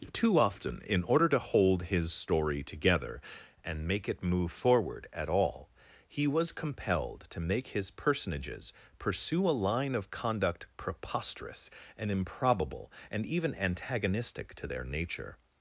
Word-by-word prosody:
Too 225 -7 +4
often, 100 -8 +2
in 95 -4 +2
order 165 - +5
to - - +4
hold 95 -2 +4
his 85 -2 +1
story 75 -3 +2
together - - +1 0.4
and 80 0 -5
make 100 +2 -1
it - - -4
move 90 -1 +1
forward 125 -6 +2
at - - -5
all, - - +1 0.4
he 145 0 -1
was 165 +4 +2
compelled 105 - -3
to - - -7
make 95 +10 -1
his 100 -2 -3
personages 95 - -1 0.2
pursue 155 - +4
a - - +5
line 125 +2 0
of 100 -4 -3
conduct 110 -8 -2
preposterous - - -4 0.3
and 105 -1 -3
improbable, 100 +6 0 0.2
and 110 +1 -2
even 165 0 -1
antagonistic 100 +4 -2
to - - -7
their 65 - -6
nature. 75 +6 -5
100 Hz, 140 wpm, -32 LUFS, 90-130 Hz, 0.4 s, order